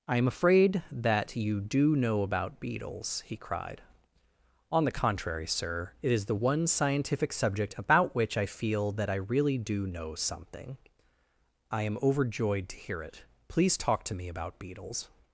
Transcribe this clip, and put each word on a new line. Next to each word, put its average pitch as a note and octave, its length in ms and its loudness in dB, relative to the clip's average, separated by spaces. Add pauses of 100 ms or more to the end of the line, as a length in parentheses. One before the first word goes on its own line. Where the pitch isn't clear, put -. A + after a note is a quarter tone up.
"I C3 100 2
am B2 100 4
afraid F#3 640 6
that A2+ 440 0
you G#2 260 0
do C#3 340 4
know A2+ 280 2
about G2 360 -2
beetles," A2 680 -6
he - 120 -8
cried. F2 440 -8 (880)
"On D#3+ 140 4
the C3+ 60 2
contrary, E2+ 560 0
sir, E2+ 540 -4
it C3 100 2
is G#2+ 140 2
the A2 100 0
one C3+ 320 2
scientific C#3+ 680 0
subject G#2 460 -2
about D#3+ 360 2
which A2+ 240 0
I G#2 80 2
feel G#2 460 -2
that G#2 180 -2
I G2 60 -2
really C3 420 0
do G#2 280 -2
know E2 280 -6
something." - 640 -8 (920)
"I A2 120 -2
am G#2+ 200 -2
overjoyed A#2 680 0
to - 60 -12
hear F2 260 -8
it. - 220 -14 (240)
Please F3 280 2
talk - 280 0
to - 100 -6
me F2+ 140 -6
about E2+ 300 -8
beetles." F#2 520 -12 (240)